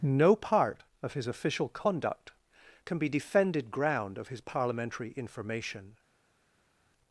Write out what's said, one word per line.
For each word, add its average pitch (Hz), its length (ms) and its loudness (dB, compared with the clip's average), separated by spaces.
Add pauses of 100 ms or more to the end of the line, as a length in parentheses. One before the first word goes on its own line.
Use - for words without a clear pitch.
No 147 320 8
part 180 460 2 (220)
of 127 100 -6
his 120 140 -6
official 139 420 -2
conduct - 640 -2 (540)
can 170 120 -4
be 151 100 0
defended 151 640 2
ground 123 480 -2
of 120 120 -10
his 117 120 -10
Parliamentary 117 760 -4
information. 110 800 -8 (1160)